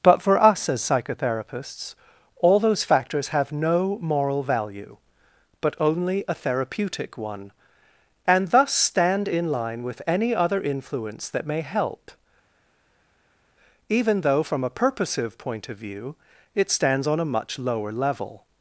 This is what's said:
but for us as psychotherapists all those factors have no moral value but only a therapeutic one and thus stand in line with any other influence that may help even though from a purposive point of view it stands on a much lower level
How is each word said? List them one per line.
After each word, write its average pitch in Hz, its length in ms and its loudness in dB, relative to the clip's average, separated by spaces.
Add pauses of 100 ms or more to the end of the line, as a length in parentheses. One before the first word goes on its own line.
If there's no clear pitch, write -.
but - 180 8
for 196 200 4
us 214 260 6
as 131 140 -2
psychotherapists 123 1120 -4 (460)
all 185 180 6
those 214 240 2
factors 139 440 2
have 143 240 0
no 170 500 0
moral 143 400 0
value 110 560 -4 (640)
but 151 180 0
only 180 480 0
a 170 60 -2
therapeutic 135 880 -4
one 101 320 -8 (760)
and 185 240 4
thus 269 240 4
stand 196 540 2
in 170 240 -2
line 117 320 -4
with 123 240 -8
any 214 260 0
other 175 260 0
influence 127 680 -6
that 143 160 -4
may 151 160 -4
help 151 480 -4 (1800)
even 214 320 2
though 143 220 4
from 135 200 -2
a 127 60 -2
purposive 170 680 -2
point 117 320 -8
of 101 80 -12
view 107 360 -10 (400)
it 196 140 0
stands 135 380 2
on 151 120 2
a 170 60 -2
much 123 320 -2
lower 113 340 -2
level 113 560 -4 (140)